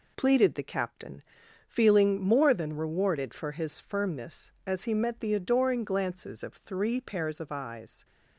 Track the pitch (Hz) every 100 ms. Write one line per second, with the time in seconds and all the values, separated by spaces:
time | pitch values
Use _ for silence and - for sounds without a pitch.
0 | _ - 262 269 190 - - 156 117 _
1 | - 143 _ _ _ _ _ - 220 208
2 | 202 196 190 240 302 196 151 151 156 165
3 | 196 151 135 - 151 143 156 - _ 202
4 | 202 143 117 - - _ - 190 233 214
5 | 233 233 214 208 180 240 262 247 202 190
6 | 190 180 - 110 113 - - 185 214 247
7 | - 185 156 156 156 143 127 117 104 -
8 | _ _ _